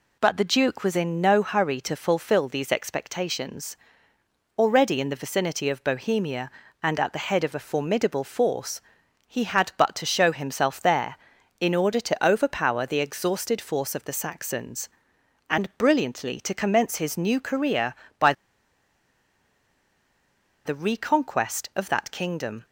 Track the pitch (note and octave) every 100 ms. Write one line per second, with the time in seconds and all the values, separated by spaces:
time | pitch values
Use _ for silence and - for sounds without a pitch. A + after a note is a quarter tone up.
0 | _ _ G#3+ F#3+ G3 C4 C4 - F#3+ F3
1 | E3+ E3+ F#3 G#3 G3+ G#3 E3+ C3 - D3+
2 | - E3 - G3+ C3+ C3+ C3+ - - C#3
3 | - F3 F3 - C3 - - - _ _
4 | _ _ _ _ _ - A3 B3 C4+ C3
5 | C#3 C#3 D3 G3 F3+ - C#3+ C3+ - C3
6 | - A3 E3+ B2+ B2+ - - _ D#3+ D3+
7 | D3 D#3 - F#3+ D#3+ D3 - D#3 D3 A3+
8 | A3 C#3 C3+ - A#3 B2+ - - _ _
9 | _ _ _ B3 A3 G3 F#3 - D3 -
10 | D#3+ - F3 D#3 C#3 - C#3 - F3+ D3+
11 | A#2+ - _ _ _ _ F3 F3 G3 A3+
12 | - - E3 G#3+ C#4 - D3 A#2+ C3 D3
13 | C#3+ - F3+ F#3+ - A3+ - D3 C#3 -
14 | - - D#3+ D#3+ - B2+ A#2 - - _
15 | _ _ _ _ _ D#3 F#3+ _ B3+ D4+
16 | C3+ - B2+ C3 - F#3+ G#3 G#3+ A#3 -
17 | D#3 - F3+ B3+ - C4+ D4 D3 A#2+ -
18 | - _ D3 C#3+ _ _ _ _ _ _
19 | _ _ _ _ _ _ _ _ _ _
20 | _ _ _ _ _ _ - C#3+ F#3 A3+
21 | - D4+ C4 - A2+ - - - F#3+ B2+
22 | - - F3+ E3 B2+ A2 -